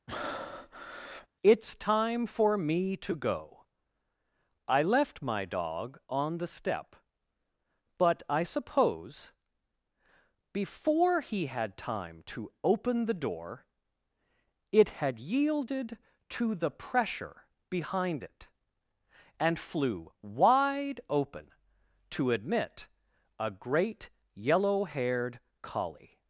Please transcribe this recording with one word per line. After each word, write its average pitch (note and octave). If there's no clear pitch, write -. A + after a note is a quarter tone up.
"It's G#3+
time A3+
for G#3
me F#3
to -
go. F2+
I C3+
left A#3+
my G#2+
dog F2+
on D3
the E3+
step, -
but E3+
I D#3
suppose" C#3
Before D#4
he F#3+
had A#2+
time E2+
to -
open A3+
the G#3+
door, F#2+
it G#3
had C3+
yielded C4
to A3+
the D#3+
pressure -
behind F3
it -
and E3
flew A2+
wide C4+
open C#3
to B2+
admit A#2
a A2
great D3+
yellow G3
haired B2
collie. -